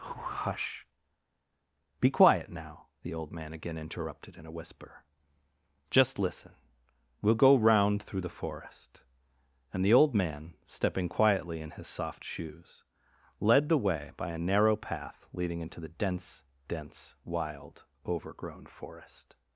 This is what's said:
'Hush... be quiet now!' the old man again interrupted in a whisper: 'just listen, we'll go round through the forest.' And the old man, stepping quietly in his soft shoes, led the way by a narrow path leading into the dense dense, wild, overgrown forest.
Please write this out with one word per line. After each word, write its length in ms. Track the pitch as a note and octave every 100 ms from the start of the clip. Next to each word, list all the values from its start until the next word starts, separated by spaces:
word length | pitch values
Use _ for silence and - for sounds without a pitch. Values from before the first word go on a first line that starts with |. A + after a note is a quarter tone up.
'Hush... 840 | - - - - - - - - - _ _ _ _ _ _ _ _ _ _ _
be 100 | C3+
quiet 400 | - F3+ F#2+ -
now!' 380 | E2+ D#2 D#2 - _
the 100 | E2
old 180 | D#2+ D#2
man 220 | E2 D#2
again 240 | D#2+ E2+ E2
interrupted 580 | D#2+ - D#2+ - -
in 120 | - D#2+
a 40 |
whisper: 540 | E2 D#2+ - - - _ _ _ _ _ _ _ _ _
'just 260 | C3+ B2+ -
listen, 380 | F#2 - - - _ _ _ _ _ _
we'll 140 | G#2
go 200 | A2+ C3+
round 460 | C3+ A2 G#2+ G2+ G#2
through 200 | - G2
the 160 | F2 -
forest.' 680 | E2 D2+ - - - - _ _ _ _ _ _ _
And 140 | F#2+
the 80 | F#2+
old 220 | A#2+ D3+
man, 400 | A#2 F2 D2 D#2+ -
stepping 420 | - - G#2 - F2+
quietly 540 | - G#2+ G2 E2+ E2
in 80 | D#2
his 160 | -
soft 380 | E2+ - D#2+ -
shoes, 600 | - - D#2+ D#2+ - - _ _ _ _ _ _
led 300 | G#2+ B2+ D3+
the 80 | D#3
way 320 | G2+ D#2 C#2+ -
by 140 | F2+
a 80 | E2
narrow 360 | F2 G2+ A2
path 520 | G#2+ - D#2 C#2+ - -
leading 280 | - F2 E2+
into 180 | D#2+ -
the 100 | D#2+
dense 560 | - G2+ F2+ - - _ _ -
dense, 460 | E2 D2 - - -
wild, 640 | - E2+ D#2 D2 D2 - _ _
overgrown 600 | - E2+ D#2+ - E2+ D#2
forest. 720 | D2+ - D2+ E2 - - - _ _